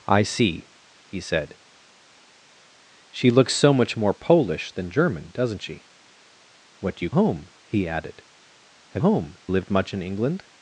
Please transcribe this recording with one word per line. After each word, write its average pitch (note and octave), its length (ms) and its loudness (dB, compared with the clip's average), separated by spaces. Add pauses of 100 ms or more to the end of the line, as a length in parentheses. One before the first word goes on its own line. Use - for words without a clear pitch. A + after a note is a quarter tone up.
"I G2+ 160 4
see," G#2+ 440 -2 (360)
he - 160 -10
said. D#2+ 380 -6 (1500)
"She B2 200 4
looks B2 220 4
so C#3+ 200 4
much B2 240 0
more G#2 160 2
Polish C3+ 580 0
than F2+ 200 -8
German, B2 420 -2
doesn't A#2 280 -4
she? - 260 -14 (920)
What G2 160 -4
do - 100 -8
you E2+ 80 -4
home?" B2 380 0 (160)
he G2 220 -2
added. - 360 -8 (680)
"Have G#2+ 140 -4
home B2+ 380 0 (120)
lived F#2 220 -2
much F#2+ 240 0
in G2 80 -6
England?" G#2+ 420 -4 (180)